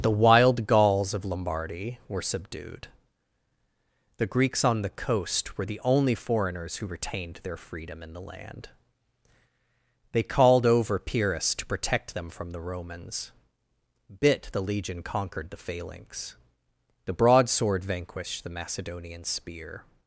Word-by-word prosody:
The 110 -1 +2
wild 115 +1 +8
Gauls 100 -3 +4
of 105 -1 -5
Lombardy 90 +5 -6
were 95 -3 -5
subdued. - - -7 1.3
The - - 0
Greeks 130 +1 +1
on 115 -3 +3
the 100 - -3
coast - - -2
were 100 - -2
the 105 +1 -7
only 130 -1 +3
foreigners 90 -8 -3
who 105 - -7
retained 85 -1 -7
their - - -7
freedom 80 0 -12
in 80 -1 -15
the 90 - -13
land. 95 - -14 1.4
They 115 - +1
called 125 -1 +6
over 115 -2 +4
Pyrrhus - - 0
to - - -7
protect - - -2
them 85 -1 -8
from 85 0 -11
the 85 -1 -10
Romans; 85 -8 -8 0.9
bit 145 -1 +3
the - - -2
legion 95 -3 -5
conquered 100 +1 -6
the - - -13
phalanx, 85 -1 -10 0.7
the 95 - -4
broadsword 115 -3 +5
vanquished 90 -3 -6
the 85 - -10
Macedonian 85 0 -8
spear. 85 -1 -7
95 Hz, 135 wpm, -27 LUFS, 85-115 Hz, 1.4 s, wild